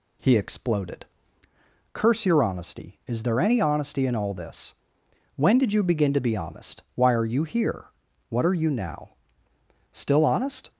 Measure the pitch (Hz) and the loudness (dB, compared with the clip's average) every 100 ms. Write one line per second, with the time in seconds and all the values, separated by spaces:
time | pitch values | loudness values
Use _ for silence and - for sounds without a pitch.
0 | _ _ 135 117 - - - 104 87 - | _ _ 2 2 2 -6 -2 -4 -4 -12
1 | - _ _ _ _ _ _ _ _ - | -18 _ _ _ _ _ _ _ _ 0
2 | 226 226 185 160 107 92 85 - 170 _ | 2 2 2 4 4 0 -8 -10 -14 _
3 | - 113 117 117 185 240 160 151 143 - | -6 -4 0 0 2 2 2 0 -2 -2
4 | 131 120 104 92 80 - - _ _ _ | -2 0 -2 -6 -8 -10 -12 _ _ _
5 | _ _ _ - 156 254 247 208 185 156 | _ _ _ 0 2 4 2 0 0 2
6 | 143 139 123 104 80 80 - - _ - | 2 2 0 -2 -6 -10 -12 -14 _ 0
7 | 127 120 113 123 156 233 175 - - _ | 2 4 0 -2 -2 -2 -2 -4 -14 _
8 | _ _ _ 113 160 185 160 127 87 - | _ _ _ 0 0 0 0 -2 -4 -8
9 | - _ _ _ _ _ _ _ _ - | -16 _ _ _ _ _ _ _ _ -8
10 | - 143 147 143 240 - - | 2 2 4 2 -2 -6 -8